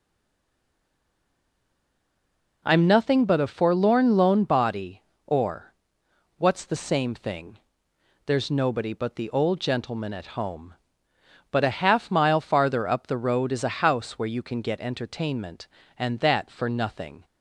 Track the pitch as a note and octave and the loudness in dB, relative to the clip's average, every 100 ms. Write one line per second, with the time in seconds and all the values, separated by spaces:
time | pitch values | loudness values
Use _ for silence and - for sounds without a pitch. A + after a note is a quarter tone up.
0 | _ _ _ _ _ _ _ _ _ _ | _ _ _ _ _ _ _ _ _ _
1 | _ _ _ _ _ _ _ _ _ _ | _ _ _ _ _ _ _ _ _ _
2 | _ _ _ _ _ _ - E3 E3+ G#3+ | _ _ _ _ _ _ 2 4 6 4
3 | - C4 G#3 E3 C#3+ - E3+ F3+ G3+ A#3+ | 4 2 4 2 0 2 2 4 4 4
4 | B3+ G3+ F#3 G3+ G3 C#3 A#2 G2+ F#2 F#2 | 4 4 4 4 2 2 2 -2 -10 -14
5 | _ _ - C#3+ G#2 D#2+ - _ _ _ | _ _ -2 0 0 -4 -16 _ _ _
6 | _ _ _ _ F3 F#3 - D#3 - D3 | _ _ _ _ 0 0 -8 -8 -2 -2
7 | B2+ A2+ A2+ F2 E2+ A2 _ _ _ _ | -2 -4 -8 -8 -12 -20 _ _ _ _
8 | _ _ - C#3 - C#3 C3 A#2 A2 G#2+ | _ _ -2 -2 0 0 0 0 -6 -4
9 | A#2+ - A2+ C3+ D#3+ F#3 - B2+ A2 A#2 | -6 -6 -4 0 0 0 -2 -2 -4 -8
10 | G#2+ G2 - - G2+ E2 E2+ E2+ _ _ | -6 -8 -10 -6 -6 -8 -16 -20 _ _
11 | _ _ _ _ _ C#3 C3+ A#2+ F#3 A3+ | _ _ _ _ _ 0 0 0 2 2
12 | - F3 D3+ D#3 - D3 C#3 C3 G2 B2+ | 2 2 4 2 2 2 2 0 -2 -4
13 | - B2+ B2 B2 B2+ B2+ B2 - E3 B2+ | -2 -4 0 0 -2 -4 -4 0 0 0
14 | - - A2 A#2+ - A#2+ A2+ G#2+ B2 B2+ | -6 -6 -4 -4 -6 -6 -4 -6 -6 -6
15 | A#2 - D#3 C3 F#2+ E2+ - _ _ - | -10 -6 -4 -4 -8 -12 -20 _ _ -6
16 | B2 A#2+ D3+ B2 - - A#2+ A#2+ A2 - | -4 0 2 2 -2 -6 -4 -2 -4 -6
17 | D#2+ D2+ _ _ | -14 -14 _ _